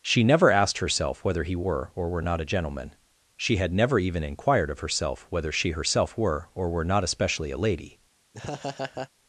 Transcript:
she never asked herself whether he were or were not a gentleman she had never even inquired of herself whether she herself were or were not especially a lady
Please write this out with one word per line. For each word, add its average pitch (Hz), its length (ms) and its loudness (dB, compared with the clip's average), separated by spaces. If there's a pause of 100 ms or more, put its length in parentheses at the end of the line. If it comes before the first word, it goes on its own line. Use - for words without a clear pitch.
she - 200 4
never 151 260 8
asked 101 300 4
herself 73 440 -2
whether 85 200 0
he 85 120 -2
were 87 380 -2
or 87 160 -4
were 87 140 -2
not 85 180 -2
a 78 100 -6
gentleman 73 440 -4 (420)
she - 200 0
had 90 140 0
never 113 280 2
even 87 240 0
inquired 76 480 0
of 73 80 -8
herself - 500 -4
whether 80 220 -2
she 82 220 -2
herself 82 440 -2
were 82 380 -2
or 90 160 -2
were 85 140 -2
not 95 180 2
especially 82 480 -2
a 65 60 -6
lady 87 440 -4 (1300)